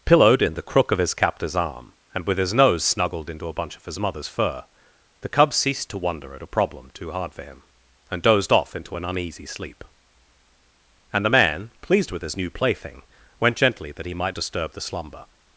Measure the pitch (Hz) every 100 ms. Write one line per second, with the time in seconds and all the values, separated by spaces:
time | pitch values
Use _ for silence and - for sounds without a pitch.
0 | - 170 110 127 95 82 - 139 - 92
1 | 87 - 90 - 82 87 82 62 58 _
2 | _ 92 90 92 92 113 135 85 - -
3 | 90 85 78 78 82 78 90 - - 87
4 | 101 78 73 - 101 67 - _ _ _
5 | _ _ - - 151 - 139 131 - 101
6 | 87 80 69 67 73 - 92 71 65 -
7 | 82 90 85 - 71 67 _ _ _ _
8 | _ 87 113 104 95 110 71 85 80 82
9 | 87 92 87 78 - - 95 - - _
10 | _ _ _ _ _ _ _ _ _ _
11 | _ 104 104 127 87 76 113 _ - 196
12 | 175 87 80 98 90 - 123 - 80 -
13 | _ _ _ _ 117 117 131 - 73 -
14 | 87 85 92 90 - 92 80 - - 90
15 | 80 76 - _ _